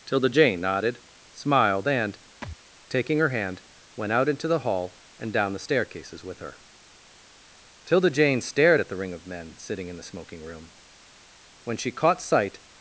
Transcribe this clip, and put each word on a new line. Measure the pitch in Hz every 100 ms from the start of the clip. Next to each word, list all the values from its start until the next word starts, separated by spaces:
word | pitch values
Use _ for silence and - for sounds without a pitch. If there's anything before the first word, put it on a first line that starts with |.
'Tilda | - 135 127
Jane | 131 143 90
nodded, | 95 98 110 131 - - -
smiled, | - 147 135 107 98 107
and, | 135 107 - - - - - - - -
taking | 131 123 151
her | 156
hand, | 123 95 92 - - -
went | - 107
out | 113 139
into | 139 160
the | 160
hall | 120 95 92 - - -
and | 113
down | 107 98
the | 98
staircases | - 135 107 85 76 85
with | 92 87
her. | 76 - - - - - - - - - - - - -
'Tilda | - 175 180
Jane | 135 147 127
stared | - - 160 151
at | 95
the | 95
ring | 95
of | 87 90
men | 87 80 76
sitting | - 98 90
in | 85
the |
smoking | - 92 80 85
room. | 80 80 80 - - - - - - - - -
When | - 110
she | 123
caught | - 156 180
sight | - 139 101 - - -